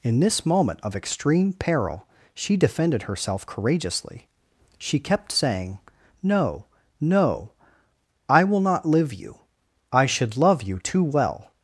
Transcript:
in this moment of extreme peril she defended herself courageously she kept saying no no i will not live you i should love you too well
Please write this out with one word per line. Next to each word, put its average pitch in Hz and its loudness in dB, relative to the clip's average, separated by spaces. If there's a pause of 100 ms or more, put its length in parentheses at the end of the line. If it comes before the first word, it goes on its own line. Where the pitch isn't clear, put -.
in 117 2
this 196 0
moment 160 0
of 101 -6
extreme 175 0
peril 104 -2 (260)
she - -2
defended 160 0
herself 98 -6
courageously - -4 (500)
she - -2
kept - -2
saying 95 -4 (440)
no 170 -2 (340)
no 156 0 (760)
i 151 6
will 196 0
not 190 0
live 156 2
you - -16 (520)
i 131 4
should 117 -2
love 160 4
you 98 -6
too 185 0
well 139 -2 (120)